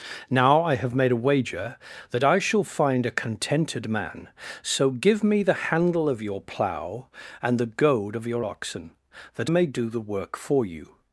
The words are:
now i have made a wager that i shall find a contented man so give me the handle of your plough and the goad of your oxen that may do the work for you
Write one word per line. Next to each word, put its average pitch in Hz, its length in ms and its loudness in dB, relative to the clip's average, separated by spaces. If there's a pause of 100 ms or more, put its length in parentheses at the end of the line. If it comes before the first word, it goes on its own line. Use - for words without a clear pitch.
(280)
now 131 340 6
i 160 120 2
have 120 200 -4
made 131 160 4
a 123 40 4
wager 117 640 0 (320)
that 120 140 0
i 156 160 6
shall 196 240 0
find 135 420 2
a 113 60 -2
contented 120 800 -2
man 95 400 -4 (320)
so - 300 0
give 190 320 2
me 208 200 4
the 185 100 2
handle 165 560 2
of 113 120 -2
your 98 200 -4
plough 92 680 -4 (340)
and 120 180 2
the 120 60 2
goad 110 500 2
of 113 120 -6
your 120 160 -2
oxen 90 500 -10 (440)
that 117 140 -2
may 175 180 4
do 120 240 -4
the 113 100 -4
work 101 360 -6
for 139 300 0
you 80 300 -14 (160)